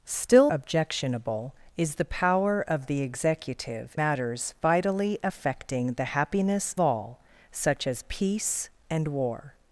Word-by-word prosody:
Still 260 +4 +7
objectionable 130 -6 -2 0.2
is 165 -3 -1
the 175 - -1
power 190 +5 +2
of 155 -5 -2
the 140 -1 -1
executive 130 -4 -3
matters 125 -6 -1
vitally 195 +5 +2
affecting 130 -8 -3
the 130 +2 -3
happiness 195 +9 0
all, 120 - 0 0.3
such 145 -2 0
as 125 -3 -3
peace 200 +2 -1 0.2
and 160 -1 -1
war. 135 -1 -4
150 Hz, 115 wpm, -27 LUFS, 125-180 Hz, 0.3 s, Still